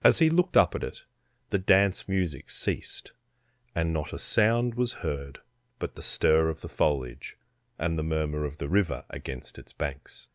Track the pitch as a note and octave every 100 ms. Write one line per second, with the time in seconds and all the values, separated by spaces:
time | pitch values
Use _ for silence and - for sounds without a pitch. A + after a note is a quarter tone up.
0 | A#2 A#2 D#3+ E3+ - A#2+ F2+ D#2 C2+ -
1 | _ _ _ _ _ G2 F#2 F#2+ G2+ -
2 | - F#2+ F2 C#2 - - - E2 - -
3 | - _ _ _ _ _ _ E2+ E2 D#2+
4 | D2 - - - G#2+ A#2+ A#2+ A#2 B2 -
5 | E2 C#2+ C#2 C2+ _ _ _ _ F2 -
6 | - - E2 D#2 D#2+ D#2+ E2 - D#2+ C#2
7 | B1+ A#1+ - - _ _ _ - E2 E2
8 | D#2+ D#2 D#2 D2+ D2 C#2+ D2 G2 E2+ C2
9 | - C#2 C#2 B1+ - - - - D2 C2
10 | - - -